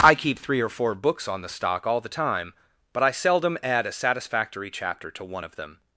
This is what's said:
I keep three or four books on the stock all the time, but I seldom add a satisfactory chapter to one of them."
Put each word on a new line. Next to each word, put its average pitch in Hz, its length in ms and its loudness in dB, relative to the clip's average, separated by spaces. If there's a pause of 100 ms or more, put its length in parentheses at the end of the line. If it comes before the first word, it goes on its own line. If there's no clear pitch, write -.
I 156 120 10
keep 143 240 -2
three 135 220 0
or 113 80 0
four 113 260 0
books 135 320 -2
on 95 140 -4
the 90 80 -10
stock 90 360 -2
all 117 160 2
the 113 80 -12
time, 101 460 -4 (400)
but 127 100 2
I 135 80 4
seldom 175 500 2
add 120 240 0
a 98 60 -4
satisfactory 110 800 -2
chapter 87 400 -6
to - 140 -12
one 92 200 -8
of 80 120 -14
them." 76 240 -12 (160)